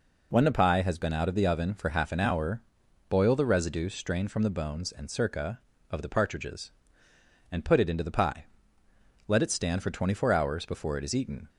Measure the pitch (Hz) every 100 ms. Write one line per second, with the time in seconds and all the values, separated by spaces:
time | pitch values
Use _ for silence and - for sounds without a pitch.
0 | _ _ _ 120 151 - 92 90 92 82
1 | 82 78 85 92 95 80 87 104 - 78
2 | 80 82 101 85 78 113 _ _ _ _
3 | _ 95 101 135 135 92 85 80 90 -
4 | - 87 101 110 110 82 76 76 90 -
5 | 71 - 117 - 76 117 _ _ _ 80
6 | - - 104 - - - - _ _ _
7 | _ _ _ _ _ 87 - 160 85 82
8 | 80 95 87 - - _ _ _ _ _
9 | _ _ - 104 - - 87 90 92 -
10 | 92 101 127 87 73 80 - - 80 73
11 | 71 127 117 67 82